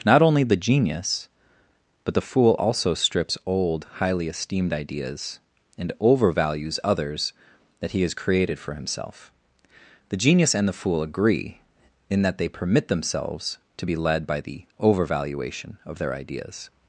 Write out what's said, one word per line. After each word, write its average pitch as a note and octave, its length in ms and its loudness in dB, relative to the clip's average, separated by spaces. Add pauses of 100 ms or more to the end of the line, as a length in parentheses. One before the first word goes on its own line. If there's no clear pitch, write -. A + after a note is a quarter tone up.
Not C3+ 180 8
only D3+ 200 6
the A2 140 4
genius, G2+ 680 0 (760)
but - 100 -4
the F#2 100 2
fool A#2 320 4
also - 380 0
strips - 500 -2
old, F2+ 400 0 (100)
highly F#2 320 -2
esteemed F2+ 460 -4
ideas C#2+ 640 -8 (380)
and F2+ 240 -6
overvalues D#2+ 840 2
others D2+ 500 -2 (480)
that F#2 100 -6
he G2 100 0
has E2+ 120 0
created F#2 440 0
for - 160 -10
himself. - 580 -10 (760)
The G2+ 80 -4
genius D#3 380 4
and G2+ 120 2
the F#2+ 60 0
fool E2+ 300 -2
agree F#2 580 0 (480)
in G2 140 2
that F#2 140 0
they E2+ 120 -2
permit F#2+ 380 0
themselves - 720 -4 (180)
to - 80 -8
be E2+ 120 -2
led D#2+ 300 0
by D2 160 -4
the - 240 -14 (140)
"overvaluation" D2 1040 0
of D#2+ 140 -12
their C#2 140 -2
ideas. C2+ 560 -10 (200)